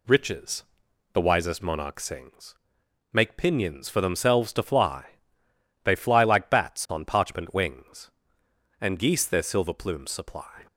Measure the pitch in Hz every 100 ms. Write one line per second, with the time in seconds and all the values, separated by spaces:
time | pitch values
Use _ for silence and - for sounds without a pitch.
0 | - 139 - 87 - - _ _ _ _
1 | _ - 87 87 85 82 85 78 73 -
2 | - 69 65 _ - _ _ _ _ _
3 | _ 110 113 - 175 151 92 71 - 107
4 | 92 90 127 123 110 - - 135 92 67
5 | - _ _ _ _ _ _ _ - 95
6 | - 117 113 104 - 123 80 - - 80
7 | 80 104 92 - 85 95 87 64 - -
8 | - _ _ _ _ _ _ _ 104 92
9 | 127 175 - 87 - 104 87 - 95 78
10 | 67 - - 76 - - -